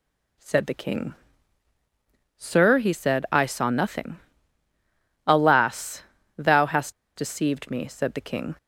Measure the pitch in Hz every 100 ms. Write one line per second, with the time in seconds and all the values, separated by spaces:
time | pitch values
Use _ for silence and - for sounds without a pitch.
0 | _ _ _ _ - 143 143 127 - -
1 | - - _ _ _ _ _ _ _ _
2 | _ _ _ _ - 170 190 269 214 165
3 | 139 131 - 143 135 - 123 123 202 -
4 | - 165 _ _ _ _ _ _ _ _
5 | _ _ - 156 151 135 120 - - -
6 | - _ _ - 156 147 147 151 - _
7 | _ - 143 - 151 143 - 127 - -
8 | 135 - - - - -